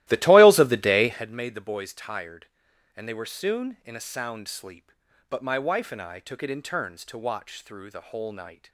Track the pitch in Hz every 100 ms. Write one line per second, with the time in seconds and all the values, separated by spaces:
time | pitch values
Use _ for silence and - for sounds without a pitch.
0 | _ 113 - 196 208 185 131 117 101 98
1 | 120 - 113 120 120 107 101 104 98 -
2 | - 104 85 85 _ _ _ _ _ -
3 | 110 110 113 - 190 233 254 233 - 117
4 | - 135 120 110 101 - 95 87 _ _
5 | _ _ _ 127 131 131 143 202 240 110
6 | 87 90 - 131 139 139 - 175 98 85
7 | - 117 117 104 - - - 101 101 92
8 | - 113 110 101 85 85 _